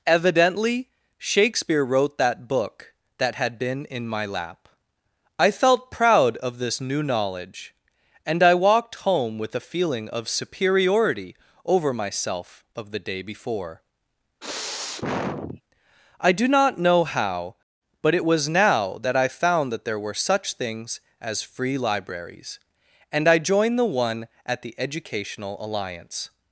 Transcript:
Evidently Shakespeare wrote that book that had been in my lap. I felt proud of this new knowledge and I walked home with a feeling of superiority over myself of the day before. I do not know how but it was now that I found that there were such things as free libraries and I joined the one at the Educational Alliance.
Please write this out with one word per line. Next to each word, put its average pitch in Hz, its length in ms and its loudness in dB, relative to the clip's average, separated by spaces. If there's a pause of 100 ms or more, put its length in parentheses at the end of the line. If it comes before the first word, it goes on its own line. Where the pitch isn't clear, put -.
Evidently 180 800 2 (280)
Shakespeare 196 680 0
wrote 131 320 0
that 123 300 0
book 110 460 -4 (260)
that 123 160 -2
had 117 240 -4
been 127 260 -4
in 120 240 -8
my 107 160 -4
lap. 92 440 -10 (720)
I 180 120 6
felt 254 400 2
proud 175 480 4
of 123 200 -6
this 120 220 -4
new 135 220 -4
knowledge 98 720 -4 (520)
and 165 160 2
I 175 120 8
walked 208 520 2
home 123 320 0
with 110 180 -6
a 120 40 0
feeling 139 500 -4
of 117 180 -6
superiority 185 1080 0 (300)
over 160 260 2
myself 98 720 -6 (120)
of 104 160 -10
the 107 80 -6
day 95 220 -6
before. 98 600 -8 (2500)
I 185 120 4
do 208 160 2
not 269 320 4
know 175 240 6
how 98 520 -2 (460)
but 156 120 4
it 175 100 0
was 160 260 2
now 160 520 2
that 127 160 -2
I 131 120 4
found 160 440 0
that 110 120 -6
there 110 140 -2
were 104 160 -6
such - 400 -2
things 113 460 -8 (200)
as 110 220 -6
free 131 360 -4
libraries 92 800 -6 (540)
and 151 160 2
I 165 100 6
joined 202 400 2
the 247 80 2
one 117 420 -2 (180)
at 123 160 -4
the 117 160 -12
Educational 113 840 -8
Alliance. 98 680 -8 (220)